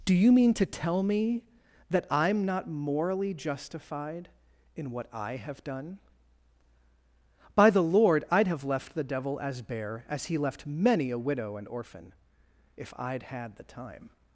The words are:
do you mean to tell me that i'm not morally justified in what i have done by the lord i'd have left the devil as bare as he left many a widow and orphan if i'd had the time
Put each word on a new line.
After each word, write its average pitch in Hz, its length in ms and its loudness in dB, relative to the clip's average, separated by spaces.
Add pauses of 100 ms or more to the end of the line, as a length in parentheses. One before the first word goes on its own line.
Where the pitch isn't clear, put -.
do 185 100 4
you 202 160 8
mean 247 240 8
to 202 100 2
tell 175 380 -2
me 220 400 0 (460)
that - 200 0
i'm 190 360 2
not 185 220 -2
morally 165 680 -2
justified 151 960 -8 (460)
in 135 160 -8
what 120 220 -8
i 113 220 -6
have 139 280 -10
done 147 360 -10 (1500)
by 208 160 8
the 190 140 4
lord 170 480 4
i'd 196 160 4
have 156 160 -2
left 139 320 -4
the 156 80 -2
devil 135 360 -4
as 135 220 -6
bare 113 460 -8
as 143 180 -6
he 165 120 -2
left 143 280 -4
many 156 460 2
a 120 80 -4
widow 120 380 -4
and 104 100 -12
orphan 107 460 -12 (640)
if - 200 -14
i'd 127 260 -6
had 120 340 -12
the - 60 -18
time 120 460 -16 (260)